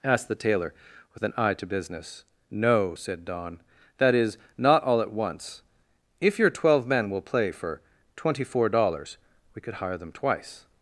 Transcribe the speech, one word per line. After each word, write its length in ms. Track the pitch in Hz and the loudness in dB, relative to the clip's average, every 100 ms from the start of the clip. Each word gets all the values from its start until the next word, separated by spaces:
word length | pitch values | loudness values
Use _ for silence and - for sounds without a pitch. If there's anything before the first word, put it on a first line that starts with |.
asked 240 | 135 120 - | 4 2 2
the 80 | |
tailor, 380 | 110 113 101 82 - - - _ | -2 2 2 0 -8 -20 -20 _
with 80 | - | -6
an 120 | 107 - | -4 0
eye 160 | 107 | 0
to 120 | 95 | 0
business. 600 | 92 98 85 85 - - _ _ _ | -4 -6 -6 -12 -14 -20 _ _ _
"No," 460 | 104 117 113 95 | 0 2 4 2
said 320 | 85 - 87 | -6 -10 -10
Don; 360 | 85 87 87 87 _ _ _ _ | -8 -8 -10 -14 _ _ _ _
"that 180 | 131 | 4
is, 220 | 123 110 - - - | 4 2 -2 -18 0
not 260 | 131 156 | 4 4
all 180 | 131 117 | 4 0
at 100 | 104 | 0
once. 500 | 110 104 78 - - _ _ _ _ _ _ | -4 -6 -6 -14 -18 _ _ _ _ _ _
If 180 | 190 208 | 0 4
your 120 | 208 | 2
twelve 360 | - 160 147 120 | 4 4 4 4
men 240 | 131 104 | 0 0
will 120 | 98 | -4
play 280 | - 123 101 | -2 0 0
for 320 | - 85 76 _ _ _ - | -2 -8 -8 _ _ _ -4
twenty 280 | 165 139 | -2 -2
four 240 | 127 127 113 | -4 0 2
dollars, 500 | 113 104 80 73 - _ _ _ | 2 2 0 -10 -18 _ _ _
we 80 | - | -14
could 120 | - | -12
hire 240 | 92 92 90 | -8 -6 -6
them 140 | 82 | -10
twice. 560 | - 139 98 - - _ _ | -4 -2 -2 -6 -20 _ _